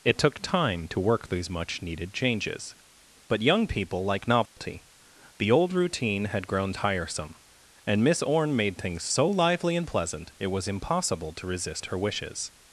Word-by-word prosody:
It -, -, +5 dB
took -, -, +3 dB
time 85 Hz, -2 st, 0 dB
to -, -, -3 dB
work 115 Hz, +4 st, +1 dB
these 90 Hz, -1 st, -3 dB
much 85 Hz, -1 st, -5 dB
needed 85 Hz, 0 st, -7 dB
changes, 115 Hz, -2 st, -1 dB, 0.5 s
but 110 Hz, -1 st, 0 dB
young 200 Hz, -, +5 dB
people 95 Hz, -, -3 dB
like 100 Hz, +1 st, -1 dB
novelty; 120 Hz, -3 st, 0 dB, 0.5 s
the 105 Hz, -, +2 dB
old 180 Hz, +8 st, +5 dB
routine 125 Hz, -, +1 dB
had 100 Hz, -3 st, -4 dB
grown 95 Hz, 0 st, -1 dB
tiresome, 85 Hz, -5 st, -2 dB, 0.5 s
and 105 Hz, +1 st, +3 dB
Miss 165 Hz, +4 st, +4 dB
Orne 150 Hz, -1 st, +2 dB
made 100 Hz, -6 st, +1 dB
things 85 Hz, -2 st, -5 dB
so -, -, +3 dB
lively 175 Hz, -2 st, +3 dB
and 170 Hz, 0 st, 0 dB
pleasant 85 Hz, -, -3 dB
it 95 Hz, -, -2 dB
was 95 Hz, +1 st, -2 dB
impossible 100 Hz, -, -1 dB
to 90 Hz, -, -10 dB
resist 90 Hz, -1 st, -4 dB
her 95 Hz, -, -5 dB
wishes. 100 Hz, 0 st, -3 dB
100 Hz, 170 wpm, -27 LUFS, 90-130 Hz, 0.5 s, It